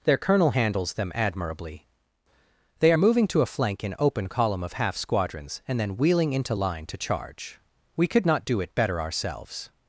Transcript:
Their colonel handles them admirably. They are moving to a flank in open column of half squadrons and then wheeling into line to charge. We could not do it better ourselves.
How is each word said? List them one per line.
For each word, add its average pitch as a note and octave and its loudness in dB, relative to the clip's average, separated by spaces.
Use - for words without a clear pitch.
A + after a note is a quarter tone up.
Their C#3 4
colonel F#3+ 4
handles G2+ 0
them F#2 -4
admirably. E2+ -4
They E3 6
are D#3+ 6
moving A3 4
to D#3+ 4
a B2 2
flank G#2 -4
in G2 -4
open B2+ 0
column G2+ 0
of F2 -6
half G#2+ -2
squadrons F2 -4
and B2 -2
then G2 -4
wheeling D#3+ 2
into C3 -2
line F2+ -2
to - -10
charge. - -6
We E3+ 2
could G3 2
not D#3 2
do A#2 0
it F2+ -4
better F#2+ 0
ourselves. - -8